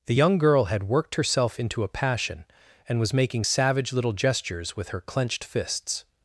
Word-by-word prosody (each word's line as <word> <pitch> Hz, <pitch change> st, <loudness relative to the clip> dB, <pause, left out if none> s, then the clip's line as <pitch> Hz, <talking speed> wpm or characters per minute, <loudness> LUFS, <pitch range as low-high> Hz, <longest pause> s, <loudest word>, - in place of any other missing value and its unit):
The 120 Hz, -, +1 dB
young 165 Hz, +9 st, +5 dB
girl 150 Hz, -5 st, +5 dB
had 105 Hz, -2 st, -2 dB
worked 140 Hz, +10 st, 0 dB
herself 130 Hz, -7 st, +1 dB
into 115 Hz, -1 st, -3 dB
a -, -, -4 dB
passion 130 Hz, -5 st, -2 dB, 0.4 s
and 120 Hz, -, -1 dB
was 110 Hz, +1 st, 0 dB
making 130 Hz, -4 st, +1 dB
savage 135 Hz, +2 st, +2 dB
little 125 Hz, -2 st, 0 dB
gestures 95 Hz, -7 st, -2 dB
with -, -, -8 dB
her 95 Hz, -, -6 dB
clenched 125 Hz, +6 st, -3 dB
fists. -, -, -4 dB
125 Hz, 185 wpm, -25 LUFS, 110-135 Hz, 0.4 s, young